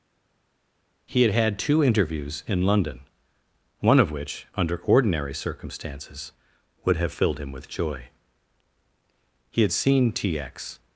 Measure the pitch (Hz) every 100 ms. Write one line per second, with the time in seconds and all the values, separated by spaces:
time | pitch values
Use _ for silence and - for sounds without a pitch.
0 | _ _ _ _ _ _ _ _ _ _
1 | _ 123 117 107 110 101 - 156 139 107
2 | 78 78 71 - - 92 95 104 76 65
3 | - _ _ _ _ _ _ _ 104 139
4 | 85 73 73 - - - 82 85 - 120
5 | 117 78 71 - 85 71 78 - 76 71
6 | - 69 - _ _ _ _ _ - 85
7 | 85 - 90 76 71 67 - - 80 65
8 | 62 _ _ _ _ _ _ _ _ _
9 | _ _ _ _ _ - 104 - 139 135
10 | 123 - 98 76 69 - - - _